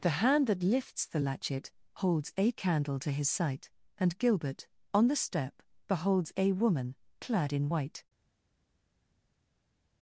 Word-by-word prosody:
The 170 Hz, -1 st, +1 dB
hand 275 Hz, +3 st, +5 dB
that 195 Hz, -5 st, 0 dB
lifts 245 Hz, +8 st, +1 dB
the 160 Hz, -, -3 dB
latchet, 135 Hz, -1 st, -3 dB, 0.2 s
holds 170 Hz, -6 st, 0 dB
A 215 Hz, +5 st, +3 dB
candle 150 Hz, -, -1 dB
to 145 Hz, -, -2 dB
his 145 Hz, 0 st, +1 dB
sight, 150 Hz, -8 st, -1 dB, 0.3 s
And 180 Hz, -2 st, +1 dB
Gilbert, 190 Hz, -, 0 dB, 0.3 s
on 225 Hz, +4 st, +7 dB
the 290 Hz, -, +1 dB
step, 145 Hz, -, -2 dB, 0.3 s
beholds 185 Hz, -2 st, +1 dB
A 195 Hz, 0 st, +3 dB
woman, 170 Hz, -, +1 dB, 0.2 s
clad 180 Hz, -, -1 dB
in 145 Hz, 0 st, 0 dB
white. 155 Hz, -2 st, -3 dB
175 Hz, 135 wpm, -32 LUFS, 145-200 Hz, 0.3 s, on